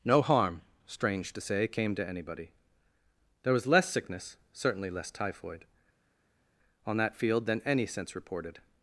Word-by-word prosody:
No 145 - +7
harm, 95 - +3 0.3
strange 95 -3 -2
to - - -8
say, 105 +2 0
came 110 -2 -1
to 85 - -3
anybody. 85 -2 -9 0.9
There 130 - +2
was 125 0 +2
less 185 +5 +7
sickness, 90 - -5
certainly 95 -1 -2
less 90 -2 -7
typhoid, - - -7 1.2
on 110 0 -2
that 110 -1 +1
field 115 -1 +1
than 110 0 0
any 135 -6 +2
since - - -7
reported. - - -9
110 Hz, 150 wpm, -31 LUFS, 95-125 Hz, 1.2 s, No